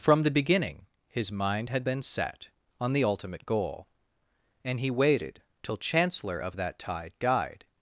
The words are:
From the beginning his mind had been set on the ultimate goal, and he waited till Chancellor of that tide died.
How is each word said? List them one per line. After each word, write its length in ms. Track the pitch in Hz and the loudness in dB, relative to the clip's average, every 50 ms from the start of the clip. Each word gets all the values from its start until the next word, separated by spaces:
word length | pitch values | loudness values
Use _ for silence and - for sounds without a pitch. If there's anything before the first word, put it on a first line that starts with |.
From 220 | - - 151 156 151 | 6 6 6 6 4
the 80 | 151 | 2
beginning 560 | 139 147 139 151 180 196 139 90 73 - - _ _ _ _ _ | 2 2 2 2 2 2 2 -4 -8 -12 -20 _ _ _ _ _
his 220 | _ 123 110 - | _ -6 -4 -4
mind 380 | 107 98 98 98 101 107 117 117 | -4 -2 -2 0 0 -2 -4 -4
had 160 | 127 131 127 | -4 -4 -2
been 200 | 127 131 135 131 | -2 -4 -2 -2
set 440 | - - - 82 - - _ - - _ _ _ _ _ _ | -2 -2 -2 -2 -4 -6 _ -20 -20 _ _ _ _ _ _
on 140 | 123 123 135 | -2 0 2
the 100 | 143 127 | 4 4
ultimate 420 | 107 101 - - 92 90 82 - | 2 2 0 -4 -10 -10 -10 -4
goal, 440 | - 113 107 95 73 71 - - _ _ _ _ _ _ _ _ _ _ _ _ _ _ _ _ | -2 0 0 0 -2 -4 -8 -14 _ _ _ _ _ _ _ _ _ _ _ _ _ _ _ _
and 160 | 127 127 120 | -6 -4 -2
he 100 | 117 135 | -2 0
waited 520 | 123 120 135 147 147 117 82 67 - - _ _ _ _ | 2 4 6 6 4 4 0 -6 -10 -14 _ _ _ _
till 160 | - - 113 | -6 -6 -6
Chancellor 600 | - - - - 165 175 180 - - - 101 87 76 | -4 -4 0 2 2 2 2 -2 -4 -4 -4 -4 -4
of 180 | - 92 85 | -4 -6 -4
that 220 | 95 92 87 - | -4 -4 -4 -4
tide 360 | - - - 87 82 82 85 _ | -8 -8 -6 -6 -6 -8 -10 _
died. 480 | _ 120 123 131 113 82 - - - - _ _ _ | _ 0 2 2 2 0 -2 -8 -16 -20 _ _ _